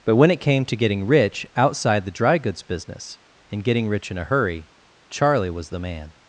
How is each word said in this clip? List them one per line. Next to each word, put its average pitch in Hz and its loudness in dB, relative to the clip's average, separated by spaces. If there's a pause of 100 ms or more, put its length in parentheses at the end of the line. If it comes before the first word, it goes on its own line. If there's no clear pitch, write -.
But 110 4
when 147 8
it 175 0
came 135 2
to 127 -4
getting 101 0
rich 113 2 (100)
outside 123 2
the 98 -8
dry 123 2
goods 117 -6
business - -10 (340)
and 104 -6
getting 117 0
rich 104 -4
in 92 -6
a 85 -4
hurry, 90 -2 (460)
Charlie 135 0
was 85 -8
the 90 -8
man. 80 -8 (160)